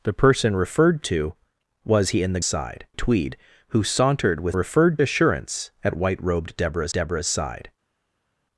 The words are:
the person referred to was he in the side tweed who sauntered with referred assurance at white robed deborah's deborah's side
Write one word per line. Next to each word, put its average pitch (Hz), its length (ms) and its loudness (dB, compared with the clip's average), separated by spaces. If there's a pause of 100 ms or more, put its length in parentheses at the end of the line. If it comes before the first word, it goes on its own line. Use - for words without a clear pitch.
the 104 100 -2
person 127 420 4
referred 156 500 2
to 78 300 -2 (500)
was 104 240 4
he 92 140 0
in 92 100 -2
the 90 100 -2
side 67 480 -6
tweed 87 440 0 (340)
who 110 140 2
sauntered 127 560 2
with 87 180 -2
referred 147 480 2
assurance 131 720 -2 (120)
at - 140 -2
white 92 260 -2
robed 85 340 -2
deborah's 82 360 -4
deborah's 82 360 -4
side - 440 -6 (880)